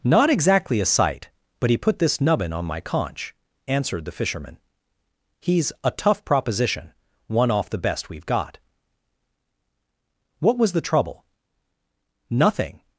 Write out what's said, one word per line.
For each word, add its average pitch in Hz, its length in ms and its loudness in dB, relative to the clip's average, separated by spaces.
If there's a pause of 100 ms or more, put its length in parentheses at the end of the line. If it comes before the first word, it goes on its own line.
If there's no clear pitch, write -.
"Not 196 260 4
exactly 185 500 2
a 95 60 0
sight, - 440 0 (300)
but 123 100 0
he 117 80 4
put - 220 -2
this - 200 0
nubbin 123 340 0
on 85 120 -4
my 80 160 -6
conch," - 540 -6 (320)
answered 131 380 -4
the 85 60 -8
fisherman. 78 460 -8 (800)
"He's 175 320 0 (120)
a 123 80 2
tough - 340 0
proposition, 123 680 -2 (340)
one 117 240 2
off 104 180 -2
the 107 80 -6
best 87 320 -4
we've 78 160 -14
got." 101 320 -4 (1800)
"What 233 180 2
was 220 160 2
the 170 80 0
trouble?" - 440 -2 (1040)
"Nothing! 120 520 2 (160)